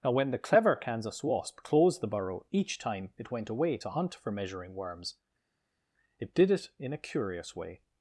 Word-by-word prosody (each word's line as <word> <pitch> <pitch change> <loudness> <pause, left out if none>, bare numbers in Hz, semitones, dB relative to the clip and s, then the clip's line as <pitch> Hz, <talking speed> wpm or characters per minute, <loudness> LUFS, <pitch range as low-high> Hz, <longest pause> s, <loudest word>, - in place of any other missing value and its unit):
Now 125 - +3
when 135 +1 +3
the 125 - -2
clever 220 -2 +6
Kansas 115 -3 -5
wasp - - -1
closed 165 +4 +6
the 115 - -3
burrow 95 -3 -4
each 195 -1 0
time 95 -1 -5
it 115 0 -12
went 115 -3 -5
away 155 +9 +1
to - - -8
hunt 170 +4 -2
for 110 - -7
measuring 95 -2 -7
worms, 90 -2 -7 1.0
it - - -10
did 185 +3 +7
it 195 -3 +2
in 130 0 -7
a 150 - -5
curious 90 - -5
way. - - -10
115 Hz, 195 wpm, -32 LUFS, 95-155 Hz, 1.0 s, did